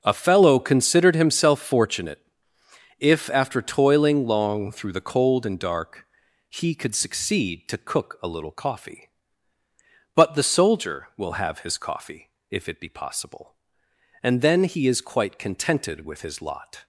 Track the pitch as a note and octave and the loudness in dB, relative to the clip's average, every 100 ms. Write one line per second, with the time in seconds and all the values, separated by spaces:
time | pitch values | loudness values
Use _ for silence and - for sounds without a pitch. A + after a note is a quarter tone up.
0 | - G#2 - F#3+ F3+ C3 - C3+ - F3 | -2 0 4 6 8 6 4 2 4 4
1 | F3+ D#3+ D#3+ - D#3 C#3+ - B2+ A2 - | 4 4 2 4 2 2 2 2 2 -2
2 | E2 D2 _ _ _ _ _ - _ _ | -8 -12 _ _ _ _ _ -20 _ _
3 | D3 D#3+ - C3+ C3 B2+ - - C#3 D3 | 2 2 2 -2 0 -4 -2 2 4 4
4 | D3 D3 A#2 G#2+ G#2 G#2 G2 - G#2 F#2 | 4 2 0 0 0 -2 -6 -8 -8 -8
5 | - B2+ C3 B2+ A2+ F#2+ F#2 E2+ E2 - | -4 0 2 0 -2 -6 -4 -6 -8 -16
6 | _ _ _ _ _ - E3+ D#3 B2+ - | _ _ _ _ _ -6 -4 -4 -6 -4
7 | - - - G#3+ G2 E2 - - - D3 | -6 -6 -2 -2 -2 -6 -10 -12 -4 -4
8 | - - F2+ E2 D2+ - C#3 A2+ - - | -4 -10 -8 -8 -10 -8 -8 -8 -14 -20
9 | _ _ _ _ _ _ _ _ _ _ | _ _ _ _ _ _ _ _ _ _
10 | _ - D#3+ D3 - - G3 G#3+ F#2 C#2+ | _ 2 4 2 0 2 4 2 -4 -10
11 | - - F#2 E2 E2+ D#2+ E2+ - - - | -14 -10 -8 -4 -6 -6 -10 -8 -8 -10
12 | - D#2+ _ _ _ G2+ - D#2 E2 - | -12 -20 _ _ _ -10 -10 -12 -16 -12
13 | C#2 - - - - _ _ _ _ _ | -10 -10 -12 -18 -20 _ _ _ _ _
14 | _ _ B2 B2 D3 F3 F#3 E3 C3 A#2+ | _ _ -2 2 2 2 0 0 0 0
15 | - B2+ G2+ - G#2 F#2+ - D3+ - D#2 | -2 -4 -4 -6 -10 -6 -2 -2 -4 -10
16 | D#2 D2+ E2 - D2+ C#2+ - - | -12 -12 -12 -10 -10 -12 -16 -20